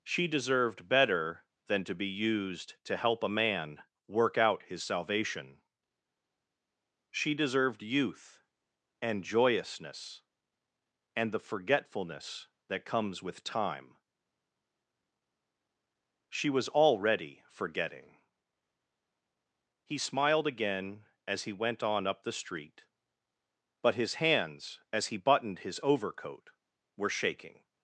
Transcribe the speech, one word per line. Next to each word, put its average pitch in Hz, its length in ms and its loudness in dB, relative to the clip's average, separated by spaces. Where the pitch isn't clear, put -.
She - 240 0
deserved 123 600 0
better 95 560 4
than 101 160 2
to 90 120 -6
be 98 120 -4
used 98 680 -2
to 95 120 -2
help 117 260 0
a 101 60 0
man 98 520 -2
work 110 300 2
out 110 260 4
his 87 200 -8
salvation. 87 800 -4
She - 220 -2
deserved 131 500 2
youth, 117 580 -2
and 107 220 -2
joyousness, 95 1000 0
and 113 160 0
the 101 80 -2
forgetfulness 92 1080 -4
that 95 180 -6
comes 104 380 -2
with 90 200 -10
time. 76 520 -4
She - 200 -2
was 135 200 2
already 107 800 4
forgetting. 80 680 -6
He 151 120 -8
smiled 147 500 2
again 104 560 -2
as 98 160 -4
he 110 100 -6
went 113 300 -2
on 104 240 0
up 98 160 -2
the 117 100 -4
street, - 500 -12
but 117 140 4
his 113 200 -2
hands 98 680 -2
as 107 160 -2
he 110 100 -6
buttoned 107 440 2
his 95 240 -8
overcoat 107 680 -2
were 101 120 -2
shaking. - 560 -4